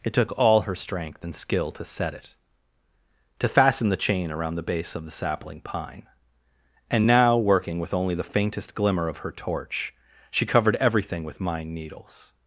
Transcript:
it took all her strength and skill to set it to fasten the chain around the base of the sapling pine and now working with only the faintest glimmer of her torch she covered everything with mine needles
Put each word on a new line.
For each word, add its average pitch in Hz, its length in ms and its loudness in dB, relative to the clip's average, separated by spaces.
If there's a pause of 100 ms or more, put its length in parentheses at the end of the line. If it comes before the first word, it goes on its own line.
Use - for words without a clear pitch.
it 113 100 -2
took 117 240 2
all 110 240 6
her 98 140 -4
strength 85 500 -8
and 85 120 -8
skill 85 380 -2
to - 100 -12
set 82 300 -4
it - 220 -18 (1040)
to 120 100 2
fasten 131 400 4
the 95 80 2
chain 90 340 -2
around 82 240 -4
the 82 80 -4
base 82 320 -4
of 80 100 -6
the 78 60 -10
sapling 78 500 -6
pine - 460 -10 (840)
and 110 180 4
now 120 320 6
working 95 420 2
with 85 140 -4
only 92 220 0
the 85 80 -4
faintest 104 500 -2
glimmer 92 340 0
of 78 100 -6
her 82 140 -8
torch - 640 -6 (380)
she - 140 -2
covered 110 300 4
everything 107 480 0
with 78 160 -10
mine 82 340 -4
needles - 580 -12 (140)